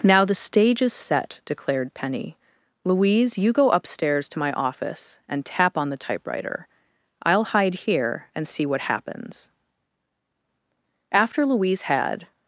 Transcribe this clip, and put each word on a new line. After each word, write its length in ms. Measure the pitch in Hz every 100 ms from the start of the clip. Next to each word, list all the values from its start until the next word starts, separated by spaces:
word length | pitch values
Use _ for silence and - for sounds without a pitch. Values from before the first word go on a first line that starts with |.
"Now 220 | 196 190
the 80 | 196
stage 480 | 196 - 214 226 240
is 120 | 247
set," 480 | - - 147 - -
declared 480 | - - - 135 127
Penny. 420 | - 135 127 - - _ _ _ _
"Louise, 540 | 185 185 196 214 247 196
you 160 | 208
go 160 | 233 269
upstairs 580 | 170 - - 151 143 143
to 100 | 156
my 120 | 147
office 680 | - 131 - - - - - -
and 160 | 143
tap 320 | - - 180 156
on 140 | 143
the 120 | 139
typewriter. 640 | - 95 - - - - - _ _ _ _ _
I'll 220 | 170 196
hide 420 | 220 214 190 180
here 460 | - 165 117 - -
and 140 | 160 156
see 180 | -
what 160 | 143 135
happens." 680 | - 107 - - - - - _ _ _ _ _ _ _ _ _ _ _ _ _ _ _ _
After 340 | 196 226 -
Louise 360 | 285 247 190 185
had 480 | - 139 - - 170 _